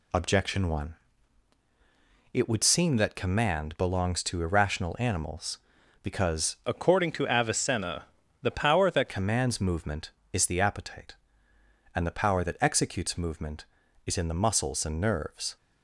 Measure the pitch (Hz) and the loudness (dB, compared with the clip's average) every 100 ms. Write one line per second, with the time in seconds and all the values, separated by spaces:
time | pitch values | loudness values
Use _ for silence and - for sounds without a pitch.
0 | _ 92 - 98 - 98 90 78 73 80 | _ -2 4 2 2 0 0 0 -4 -12
1 | _ _ _ _ _ _ _ _ _ _ | _ _ _ _ _ _ _ _ _ _
2 | _ _ _ 127 117 110 - - 175 120 | _ _ _ -2 0 2 4 4 4 4
3 | 101 - 92 98 113 80 78 - 90 92 | 2 0 0 2 2 0 -4 -2 0 2
4 | 90 85 - 90 82 101 98 - 87 - | 0 0 -4 -4 2 4 4 0 -4 -2
5 | 120 90 78 82 - - _ _ _ _ | -2 -2 -6 -8 -10 -12 _ _ _ _
6 | 104 - 90 80 - - - - - 185 | -8 0 0 0 -4 -4 -6 0 4 4
7 | 170 - 139 120 113 104 - 123 90 73 | 2 -2 0 0 0 -2 0 -2 -2 -6
8 | - _ _ _ 117 - 147 165 190 151 | -12 _ _ _ -4 0 2 4 4 2
9 | 127 - 95 113 127 - 92 85 80 76 | -2 -2 0 0 0 0 -2 -2 -4 -8
10 | - _ _ 92 - 87 101 - - - | -10 _ _ -2 0 2 0 -2 -14 -16
11 | - - _ _ _ _ _ _ _ 90 | -20 -20 _ _ _ _ _ _ _ -4
12 | 85 - 104 92 87 - 147 - 143 - | -4 0 0 2 0 0 0 2 -2 -4
13 | - - 85 78 78 76 - _ _ _ | -6 -4 -4 -4 -8 -8 -14 _ _ _
14 | - - 82 82 110 - 71 - 80 78 | -6 -2 -2 2 2 2 -2 -4 -4 0
15 | 107 92 - - - - _ _ | 0 0 -4 -8 -10 -10 _ _